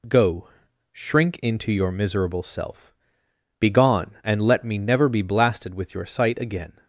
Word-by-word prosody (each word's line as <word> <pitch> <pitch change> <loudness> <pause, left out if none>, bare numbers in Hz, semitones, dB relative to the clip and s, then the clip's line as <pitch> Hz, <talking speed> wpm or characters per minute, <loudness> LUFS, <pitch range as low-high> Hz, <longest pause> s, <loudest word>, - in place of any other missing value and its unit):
Go, 90 -9 +3 0.4
shrink 165 +3 +1
into 110 -2 -2
your 95 -3 0
miserable 95 -2 -2
self! - - -10 0.7
Begone, 110 -3 +3
and 105 -1 0
let 120 +3 +3
me 110 -3 -4
never 125 +8 +3
be 110 -3 0
blasted 105 -1 0
with 95 -1 -9
your 85 -2 -7
sight 120 +2 -1
again!" 95 -9 -7
105 Hz, 150 wpm, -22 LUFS, 95-120 Hz, 0.7 s, Go